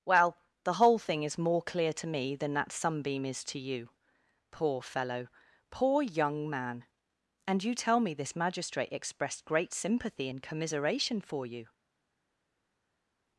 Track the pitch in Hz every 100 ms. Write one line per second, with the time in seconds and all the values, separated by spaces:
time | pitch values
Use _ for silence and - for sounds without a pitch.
0 | - 185 175 - _ _ - 175 233 226
1 | - 156 151 - 170 170 - 180 160 -
2 | 165 151 131 139 147 143 - - 170 156
3 | 139 135 135 131 - 143 131 127 120 _
4 | _ _ _ _ _ - 156 131 - 135
5 | 127 123 123 - _ _ _ - 262 277
6 | 269 160 147 151 151 139 123 120 - _
7 | _ _ _ _ - 190 208 240 - 240
8 | 214 147 135 170 175 180 - 147 120 143
9 | - - 143 - - 156 175 - 202 240
10 | 226 - 131 131 - 156 160 151 147 175
11 | - 214 - 147 127 117 113 _ _ _
12 | _ _ _ _ _ _ _ _ _ _
13 | _ _ _